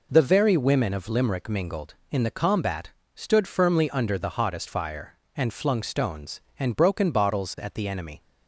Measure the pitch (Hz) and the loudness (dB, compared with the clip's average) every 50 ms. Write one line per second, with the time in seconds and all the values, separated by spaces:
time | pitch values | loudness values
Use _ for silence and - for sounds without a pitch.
0 | _ _ 131 160 139 127 185 196 214 220 190 151 120 131 143 135 120 98 98 98 | _ _ 4 4 6 6 4 4 6 4 4 4 4 4 4 4 2 0 -2 -4
1 | - - 113 120 131 113 95 90 _ - 107 101 92 82 82 78 73 - - _ | -4 -2 -2 0 0 0 0 -2 _ -4 -4 -4 -2 -4 -6 -8 -8 -12 -16 _
2 | _ _ - 135 117 113 _ - 165 180 208 196 123 98 80 78 - - _ _ | _ _ -2 0 0 -2 _ 0 0 0 0 2 0 -2 -4 -4 -10 -14 _ _
3 | _ _ _ - - - 214 220 196 - - - 180 180 175 160 160 147 - 135 | _ _ _ -20 -2 2 2 2 2 0 0 2 2 4 4 2 2 0 0 -2
4 | 120 104 101 90 90 92 - - 117 98 82 82 - - - 95 82 78 78 76 | 0 0 -2 -2 -2 -4 -2 0 -2 -2 -2 -6 -10 -4 -4 -4 -4 -4 -8 -10
5 | - - _ _ _ _ _ - 131 117 - - - 147 127 113 104 - - - | -12 -14 _ _ _ _ _ -4 -4 -4 -4 -2 -2 -2 -2 -2 -4 -4 -4 -2
6 | 131 98 82 76 73 71 - - _ _ _ - 143 127 113 - 160 190 202 - | -2 -2 -4 -8 -12 -14 -14 -16 _ _ _ -4 -4 -4 2 2 2 2 2 0
7 | 202 175 117 110 101 101 107 98 95 - - - - 104 _ - 104 101 98 92 | -2 0 2 2 2 2 0 -2 -4 -6 -8 -10 -10 -8 _ -6 -6 -4 -6 -6
8 | 85 78 76 76 _ _ _ _ _ | -8 -10 -12 -16 _ _ _ _ _